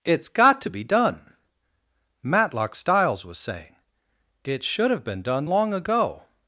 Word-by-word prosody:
"It's 165 Hz, -1 st, 0 dB
got 270 Hz, +3 st, +6 dB
to -, -, -5 dB
be 100 Hz, -, -9 dB
done!" 115 Hz, -, 0 dB, 0.9 s
Matlock 110 Hz, 0 st, 0 dB
Styles 180 Hz, -, +1 dB
was 85 Hz, -2 st, -12 dB
saying. -, -, -10 dB, 0.7 s
"It 135 Hz, -1 st, -5 dB
should 240 Hz, +4 st, 0 dB
have 240 Hz, -, -2 dB
been 95 Hz, -2 st, -8 dB
done 130 Hz, +8 st, -3 dB
long 205 Hz, +5 st, +1 dB
ago." 215 Hz, +4 st, -1 dB
170 Hz, 150 wpm, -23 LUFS, -, 0.9 s, got